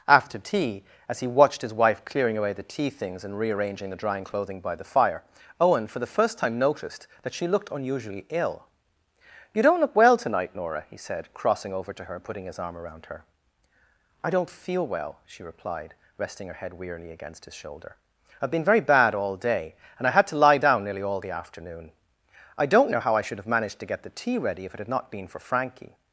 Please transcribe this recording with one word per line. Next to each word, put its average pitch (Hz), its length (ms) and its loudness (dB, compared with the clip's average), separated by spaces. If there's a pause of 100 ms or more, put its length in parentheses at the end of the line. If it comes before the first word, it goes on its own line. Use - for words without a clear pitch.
After 139 320 6
tea, 117 440 -2 (240)
as 120 120 -6
he 127 80 -4
watched 135 340 6
his 110 120 -6
wife 113 320 2
clearing 120 320 -2
away 104 160 -2
the 98 100 -10
tea 147 260 -4
things 92 340 -8
and 101 140 -8
rearranging 101 520 -2
the 92 120 -10
drying 98 220 -4
clothing 98 360 -6
by 90 160 -4
the 82 80 -16
fire, 101 400 2 (360)
Owen 156 280 4
for - 120 -10
the 120 80 -4
first 226 320 0
time 117 180 -2
noticed 135 500 -2 (140)
that - 120 -8
she - 140 -4
looked 196 220 0
unusually 127 600 -6
ill. 151 380 -4 (840)
'You 214 80 0
don't 320 180 6
look 302 160 0
well 233 220 8
tonight, 92 380 -4
Nora,' 82 340 -6
he - 80 -18
said, 85 380 -10
crossing 107 360 0
over 95 220 -6
to 92 120 -14
her 87 100 -10
and 87 100 -10
putting 98 220 -10
his 90 140 -10
arm 85 180 -8
around 80 300 -14
her. 76 180 -14 (1000)
'I 170 80 0
don't 180 180 0
feel 180 380 -4
well,' 78 380 -6
she - 180 -18
replied, 82 520 -10 (220)
resting 98 300 -8
her 85 140 -12
head 90 140 -10
wearily 85 360 -10
against 82 320 -14
his - 120 -18
shoulder. - 420 -14 (440)
'I've 131 100 -2
been 160 140 -2
very 208 160 4
bad 131 340 6
all 98 200 -2
day 92 400 -2 (220)
and 131 100 -2
I 127 40 4
had 190 180 4
to 160 80 -6
lie 147 220 8
down 131 280 4
nearly 98 160 -6
all 98 200 -2
the 92 100 -10
afternoon. 85 600 -12 (680)
I 143 80 0
don't 226 240 4
know 120 100 0
how 113 160 2
I 107 80 4
should 104 160 -8
have 113 180 -2
managed 110 240 0
to 104 60 -10
get 95 160 -4
the - 140 -14
tea 247 220 -4
ready 95 280 -4
if - 80 -10
it - 60 -14
had 104 80 -10
not 127 240 -4
been 95 160 -10
for - 100 -14
Frankie.' - 580 -4 (160)